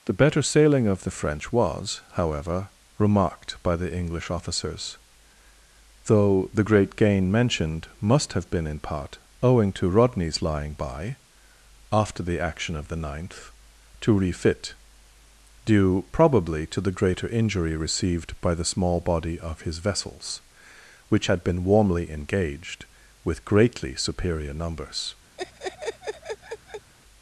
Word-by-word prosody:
The - - 0
better 150 +3 +5
sailing 145 -4 +5
of 95 -2 -1
the 95 - -4
French 75 -5 -5
was, - - 0
however, 85 +4 -3 0.3
remarked 105 -4 +1
by 90 - +1
the 90 0 -5
English 85 0 -5
officers, 85 0 -5 1.1
though 100 -3 +4
the 110 - +4
great 100 -1 +4
gain 100 -4 +4
mentioned 85 -9 +1
must 140 +8 +3
have 90 -3 -4
been 85 -3 -2
in 75 0 -7
part - - -9 0.2
owing 115 -6 +5
to 95 - -1
Rodney's 100 - +3
lying 75 -2 -3
by, 75 - -8 0.7
after 105 -2 +1
the 85 0 -3
action 85 0 -4
of 75 - -10
the 85 - -7
ninth, 80 +2 -10 0.5
to 115 - +4
refit, 95 -3 0 0.9
due 95 -4 +4
probably 85 - +4
to - - -4
the 100 - -1
greater 90 -1 0
injury 100 -9 0
received 85 +2 -2
by 90 - +1
the 85 0 -5
small 90 -1 +1
body 85 -1 -2
of 80 0 -10
his 85 -1 -7
vessels, 100 +1 -4 0.7
which 105 - +2
had 95 -4 +2
been 90 -1 -2
warmly 95 -5 +4
engaged, 75 0 -5 0.4
with - - -4
greatly 110 +4 +3
superior 80 -5 -3
numbers. 80 0 -6
90 Hz, 130 wpm, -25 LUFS, 80-105 Hz, 1.1 s, better